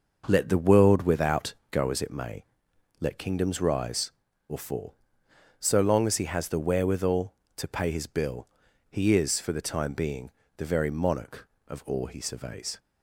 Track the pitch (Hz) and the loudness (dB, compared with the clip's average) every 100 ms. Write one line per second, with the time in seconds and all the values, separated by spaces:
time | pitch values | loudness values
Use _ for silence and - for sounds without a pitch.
0 | _ _ - 98 82 92 87 101 98 98 | _ _ 2 2 4 2 8 8 8 6
1 | 87 78 76 76 - - _ 80 65 67 | 4 2 2 0 -2 -14 _ -2 0 -2
2 | - 69 60 50 _ _ _ _ _ _ | -6 -6 -8 -10 _ _ _ _ _ _
3 | 80 - 98 92 92 87 87 67 60 60 | -6 -6 -6 -2 -2 0 0 0 -4 -6
4 | - _ _ _ _ 73 - 62 - _ | -8 _ _ _ _ -10 -6 -8 -8 _
5 | _ _ _ _ _ _ - 104 98 107 | _ _ _ _ _ _ 2 2 4 4
6 | 110 - 87 85 - 82 78 92 92 95 | 2 -2 -2 -4 -2 -2 0 0 2 0
7 | 92 90 98 _ _ - - - 85 80 | 0 0 -2 _ _ -12 -10 -4 -4 -4
8 | 73 82 73 60 - _ _ _ _ - | -4 -4 -4 -6 -14 _ _ _ _ -2
9 | 101 101 76 - - 78 - 82 73 69 | 2 4 2 -4 -4 -6 -4 -4 -4 -2
10 | 78 67 64 _ _ - 78 85 76 76 | -4 -6 -12 _ _ -12 -2 -2 0 0
11 | 90 71 57 - - _ _ 73 - 67 | 0 0 -6 -18 -20 _ _ -14 -6 -6
12 | 62 67 - 64 62 55 - - _ _ | -6 -10 -10 -10 -12 -12 -12 -14 _ _